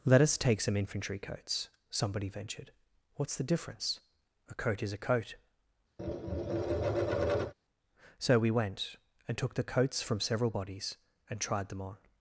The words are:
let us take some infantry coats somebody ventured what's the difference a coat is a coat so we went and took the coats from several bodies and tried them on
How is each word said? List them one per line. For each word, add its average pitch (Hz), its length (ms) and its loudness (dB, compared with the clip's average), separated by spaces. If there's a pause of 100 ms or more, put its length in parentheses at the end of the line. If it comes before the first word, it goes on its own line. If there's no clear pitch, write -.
let 127 180 10
us 151 160 6
take 113 240 4
some 104 140 0
infantry 101 440 -4
coats - 500 -6 (220)
somebody 101 360 -2
ventured - 440 -10 (440)
what's - 220 -4
the 143 60 -2
difference - 560 -2 (500)
a 107 60 -14
coat 104 260 0
is 104 120 -2
a 101 40 -8
coat 120 380 0 (2750)
so 127 180 4
we 113 140 4
went 107 460 -2 (300)
and 123 80 -2
took - 200 -4
the 123 80 0
coats - 400 2
from 107 180 -2
several 113 320 0
bodies 98 480 -6 (320)
and 110 100 -8
tried 101 300 -2
them 98 140 -8
on 95 160 -10 (220)